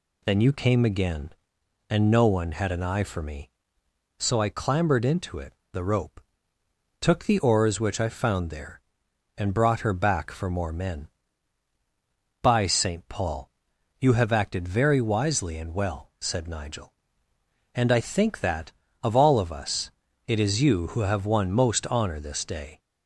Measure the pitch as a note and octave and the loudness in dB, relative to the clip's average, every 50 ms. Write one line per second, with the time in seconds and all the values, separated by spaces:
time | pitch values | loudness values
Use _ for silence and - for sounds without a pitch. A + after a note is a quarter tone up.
0 | _ _ _ _ _ A2 G2+ G2+ A2+ C3+ C#3+ - - B2 B2 B2 A#2+ A2+ G2 G2 | _ _ _ _ _ 0 2 4 4 4 2 2 2 2 4 4 4 2 2 0
1 | F#2 F2+ E2 D2+ D2 D#2+ - _ _ _ _ _ _ _ _ _ _ _ G#2+ G#2+ | -2 -2 -2 -6 -8 -12 -16 _ _ _ _ _ _ _ _ _ _ _ 2 2
2 | G#2+ G#2+ A2 A#2 A#2+ A2 F#2+ F2+ E2+ E2+ D#2+ - G2 F#2 F2 E2+ F2+ F2+ F#2 G#2 | 4 6 6 6 6 4 4 2 -2 -4 -4 -4 -4 -4 -2 -4 -4 -4 -2 -2
3 | G2 - - F2 D#2 D2+ D2 C#2+ D2 _ _ _ _ _ _ _ _ _ _ _ | -4 -4 -6 -8 -8 -8 -10 -12 -14 _ _ _ _ _ _ _ _ _ _ _
4 | _ _ _ _ - - B2+ A2 G#2 G#2 - - - - C3 D#3+ F3 D#3+ C#3 A#2+ | _ _ _ _ -4 -2 0 0 0 -2 -4 -4 -2 -2 0 0 2 2 2 2
5 | A2+ B2+ D#3+ F3+ - - - D2+ C#2 C#2 _ _ _ _ - F#2 F2 F#2+ G#2+ G2+ | 2 0 0 -2 -4 -8 -12 -12 -12 -14 _ _ _ _ -8 -6 -2 -2 -2 -2
6 | D#2+ D2+ _ - _ _ _ _ _ _ _ _ _ _ _ _ _ _ _ _ | -4 -6 _ -20 _ _ _ _ _ _ _ _ _ _ _ _ _ _ _ _
7 | - - F3 - - - G#3 F#3+ - B2 A2 G#2+ A2 A2 G2 G2 A2+ G#2 - - | 0 0 0 2 2 0 0 2 4 4 4 4 4 2 2 0 -2 -2 -2 -2
8 | A2+ A2+ - - - A#2 G2+ F#2 F2 E2 D2+ D2 C#2+ D#2 - _ _ _ _ _ | -4 -4 -4 -2 0 0 0 0 -2 -4 -8 -10 -12 -14 -18 _ _ _ _ _
9 | _ _ _ _ _ _ _ - G#2 G2+ G2 A2+ A2+ A#2 A2+ - - A2+ F#2+ F2+ | _ _ _ _ _ _ _ -4 -4 -2 2 2 2 2 2 2 0 -2 -2 2
10 | G2 G#2 F#2+ D#2+ - - - - G2+ F#2 F2+ F2 E2+ E2 D#2+ E2+ F#2 F#2+ E2 D2 | 2 2 2 0 -2 -8 -10 -8 -6 -4 -2 -4 -4 -4 -6 -6 -6 -6 -6 -8
11 | D2+ - _ _ _ _ _ _ _ _ _ _ _ _ _ _ _ _ _ _ | -12 -16 _ _ _ _ _ _ _ _ _ _ _ _ _ _ _ _ _ _
12 | _ _ _ _ _ _ _ _ - A#2+ A#2 A2+ G2+ E2+ - - - G2 E2+ E2 | _ _ _ _ _ _ _ _ 4 4 4 4 2 0 0 0 -2 -2 -4 -8
13 | - _ - - F#2+ E2 D2 C2+ - _ _ _ _ _ _ _ _ _ _ _ | -12 _ -6 -4 -4 -4 -4 -6 -10 _ _ _ _ _ _ _ _ _ _ _
14 | - C3 A#2+ A#2 A#2+ G#2 A#2 G#2+ G2 - - F#2+ F2 F2 F2+ A#2 C3+ D3+ D3 C3+ | 2 2 4 4 2 2 2 0 0 -2 -4 -6 -6 -2 0 0 2 2 2 2
15 | A#2 G#2+ G#2 G#2+ C3+ E3 C#3+ - G2 E2+ D#2+ D#2+ D#2+ E2 D#2+ G2 G2+ F#2 D#2+ - | 2 0 0 0 0 -2 -2 -4 -4 -6 -8 -8 -10 -6 -4 -4 -4 -4 -4 -8
16 | - _ _ _ - - - F2+ D#2 D#2+ E2 D#2 D2 D2 - - - _ _ _ | -16 _ _ _ -8 -6 -6 -6 -6 -8 -10 -10 -10 -12 -14 -16 -16 _ _ _
17 | _ _ _ _ _ _ _ _ _ _ _ _ _ _ _ B2 B2 A#2+ B2 A#2 | _ _ _ _ _ _ _ _ _ _ _ _ _ _ _ -2 2 4 2 2
18 | - - - - G#3 A3+ - - - F2+ E2 D#2+ E2 - _ _ _ _ _ _ | 2 0 0 0 0 0 0 -2 -2 -2 -2 -4 -8 -12 _ _ _ _ _ _
19 | - A#2 G#2+ B2+ C#3+ D#3 C#3+ A2+ F#2 D#2+ D#2 C#2+ C#2+ - - - - - _ _ | -4 2 4 6 6 6 6 4 2 -2 -8 -10 -8 -8 -8 -8 -8 -10 _ _
20 | _ _ _ _ _ - A#2+ G#2 G#2+ G2+ G2 A2 C#3+ D3+ A2 F2 E2+ E2 - A#2+ | _ _ _ _ _ -2 0 2 2 0 2 2 4 4 4 2 0 -4 -4 -4
21 | G2+ F#2+ G#2 G#2 F#2+ G#2 A2 G#2+ G2 F2+ F#2 A#2 C3 A#2+ G#2 - - - B2+ A#2+ | -2 0 -2 -2 0 0 0 0 0 2 2 2 2 2 2 -2 -2 -2 -2 0
22 | A2 F#2 D#2 D2+ D2 D2 D2 - - - F2 D#2 C#2+ C#2+ D#2 _ _ _ _ _ | 0 -2 -4 -8 -10 -8 -8 -10 -8 -8 -8 -10 -10 -14 -18 _ _ _ _ _
23 | _ | _